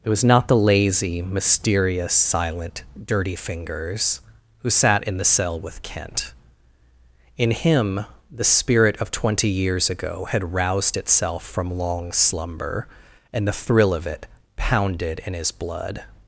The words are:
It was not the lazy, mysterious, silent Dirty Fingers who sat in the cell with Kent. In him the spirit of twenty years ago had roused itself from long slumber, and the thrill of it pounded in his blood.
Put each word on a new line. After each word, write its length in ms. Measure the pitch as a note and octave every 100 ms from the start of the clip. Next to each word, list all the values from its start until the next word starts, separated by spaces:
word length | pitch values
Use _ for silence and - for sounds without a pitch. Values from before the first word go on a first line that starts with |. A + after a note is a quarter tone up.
It 60 | -
was 140 | G#2+
not 240 | A#2+ B2 -
the 80 |
lazy, 640 | A#2+ G#2 G2+ G2+ F#2 F#2+ E2+
mysterious, 920 | F#2 G2 - - A2+ G2 F#2+ F2+ F2
silent 720 | - - E2 E2+ E2+ E2 - - -
Dirty 300 | A2+ G#2 F#2
Fingers 840 | F2 - E2+ E2+ D#2 E2 A2 - - - - _ _
who 60 | B2+
sat 340 | - B2+ G#2
in 140 | - F#2
the 80 |
cell 340 | - - F2 E2
with 220 | E2 -
Kent. 500 | - D#2+ - - - - - _ _ _ _ _ _ _ _ -
In 140 | A#2
him 540 | A2+ E3 D3+ G#2 G2 G#2+ - _
the 120 | A2+
spirit 520 | A2 - - A#2 G#2+ -
of 100 | G#2
twenty 380 | - A2+ G#2 A2
years 400 | F#2+ F#2+ F2+ -
ago 380 | F2+ E2 F2 F#2+
had 240 | A2 F2+
roused 440 | F#2 F2+ G2 -
itself 480 | G2 - - E2+ E2+
from 340 | - - F2+ F2+
long 340 | F2 F2 E2+
slumber, 760 | - - F2 E2 D#2+ D2 G2+ - - - - _
and 140 | A#2 G#2
the 60 |
thrill 400 | - - A2+ G2+
of 120 | E2
it 220 | E2 D#2 - - _ -
pounded 640 | - A2 G2 E2+ E2+ E2
in 80 | -
his 180 | F2 D#2+
blood. 520 | - E2+ E2+ F2+ G#2 - -